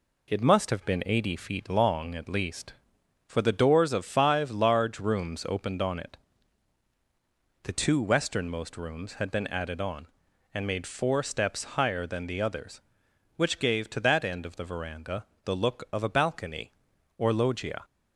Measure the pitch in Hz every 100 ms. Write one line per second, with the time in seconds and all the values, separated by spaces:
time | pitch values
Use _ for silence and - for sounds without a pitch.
0 | _ _ _ 104 127 202 - 101 - 92
1 | 95 113 104 82 - 98 - 95 113 80
2 | 82 85 80 98 87 - - - _ _
3 | _ _ _ - 110 95 127 156 165 110
4 | - - 143 147 143 107 110 117 113 -
5 | 101 107 85 82 - 98 98 92 95 85
6 | - - _ _ _ _ _ _ _ _
7 | _ _ _ _ _ _ - - - 151
8 | 101 123 - 104 85 85 82 - 82 80
9 | 92 - 98 104 104 92 87 85 98 76
10 | 80 _ _ _ _ 104 101 92 87 -
11 | 127 135 139 - 101 - - - 131 90
12 | 87 90 87 90 107 80 - - _ _
13 | _ _ _ - 165 - 127 110 110 -
14 | 120 156 120 87 85 - 87 85 80 78
15 | 78 95 - _ - 92 117 - - 107
16 | 107 135 160 - 85 78 - _ _ _
17 | _ - 113 110 123 117 - - - _
18 | _